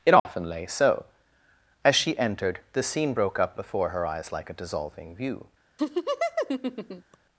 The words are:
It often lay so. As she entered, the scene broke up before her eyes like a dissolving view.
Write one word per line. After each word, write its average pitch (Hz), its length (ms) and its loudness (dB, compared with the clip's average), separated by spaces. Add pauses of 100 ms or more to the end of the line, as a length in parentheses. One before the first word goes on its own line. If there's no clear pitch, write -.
It 165 100 8
often 92 340 4
lay 82 160 -6
so. - 400 2 (800)
As 143 100 8
she - 220 0
entered, 98 420 -2 (140)
the 131 80 0
scene 147 320 -2
broke 101 260 0
up 90 200 0
before 92 320 -2
her 87 160 -2
eyes 80 260 -6
like 78 180 -8
a 87 100 -12
dissolving 82 540 -8
view. 120 360 -8 (1900)